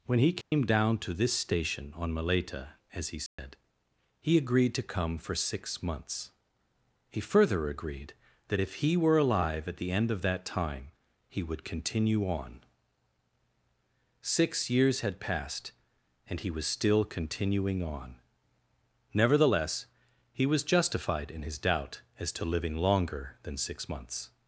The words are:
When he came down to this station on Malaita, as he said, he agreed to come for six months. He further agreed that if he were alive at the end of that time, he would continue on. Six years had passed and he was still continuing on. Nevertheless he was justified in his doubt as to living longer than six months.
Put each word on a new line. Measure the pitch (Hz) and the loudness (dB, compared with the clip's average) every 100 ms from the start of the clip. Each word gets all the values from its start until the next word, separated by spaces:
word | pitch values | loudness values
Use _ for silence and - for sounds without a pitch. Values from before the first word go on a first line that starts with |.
When | - 123 | 2 4
he | 147 | 4
came | 185 - 151 | 2 -2 0
down | 110 107 110 113 | 4 4 4 2
to | - | -2
this | 85 123 | 0 0
station | - - 87 80 - 71 | 0 0 -2 0 -6 -8
on | 76 85 | -6 -4
Malaita, | 80 82 90 87 69 69 - _ | -2 2 2 0 -8 -10 -18 _
as | 90 80 | -8 -8
he | 80 | -8
said, | - - 69 - _ _ _ _ _ _ | -10 -12 -16 -18 _ _ _ _ _ _
he | 151 165 | 2 2
agreed | 127 127 127 | 4 4 4
to | - | 0
come | - 98 82 82 | -2 -2 0 -2
for | - | -4
six | 87 - - - - | -4 -2 -6 -6 -6
months. | 87 71 - - - _ _ _ _ _ _ _ _ | -4 -4 -8 -10 -12 _ _ _ _ _ _ _ _
He | 110 | -8
further | - 208 208 90 73 | 2 4 6 4 0
agreed | 71 80 69 69 - _ _ - | -4 -6 -8 -10 -16 _ _ -2
that | 98 | 0
if | 95 | 0
he | - 147 175 | 0 2 4
were | 160 156 | 4 4
alive | 139 101 82 80 82 | 4 4 2 -2 -6
at | 90 | -6
the | 90 | -2
end | 92 113 | 0 0
of | 104 | 0
that | 92 92 | 0 0
time, | - 98 80 69 69 _ _ _ _ | -2 -2 -2 -4 -12 _ _ _ _
he | - | -6
would | 82 80 | -4 -6
continue | - 82 - 113 110 107 | -6 -6 -4 0 2 2
on. | 95 80 65 62 _ _ _ _ _ _ _ _ _ _ _ _ _ _ _ _ | 0 -2 -4 -14 _ _ _ _ _ _ _ _ _ _ _ _ _ _ _ _
Six | - - 170 - - | -4 2 2 0 0
years | 123 135 123 | 4 4 2
had | 107 92 | -2 -4
passed | - 82 73 - - _ _ _ _ _ - | -4 -4 -4 -10 -12 _ _ _ _ _ -8
and | 90 | -6
he | 98 | -4
was | 78 76 | -4 -6
still | - 107 107 | 0 4 4
continuing | 104 - 80 - 98 98 98 95 | 2 -4 -6 -2 0 0 0 -2
on. | 82 73 64 62 _ _ _ _ _ _ _ _ _ | -2 -6 -10 -16 _ _ _ _ _ _ _ _ _
Nevertheless | 104 120 143 147 92 78 - - _ _ _ _ | 2 4 6 6 4 0 -6 -10 _ _ _ _
he | - | -2
was | 135 147 | 0 0
justified | - 175 - - - 78 76 | 2 2 2 -2 -2 -2 -4
in | 80 | -8
his | 73 76 | -8 -2
doubt | 92 80 71 - _ - | 0 0 -2 -14 _ -8
as | 87 | -8
to | - | -4
living | 85 85 85 | -2 0 -2
longer | 78 92 98 85 71 69 - | 0 4 4 2 -4 -10 -12
than | - 71 | -10 -8
six | - - - | -8 -8 -8
months. | 73 - - - _ | -8 -8 -14 -14 _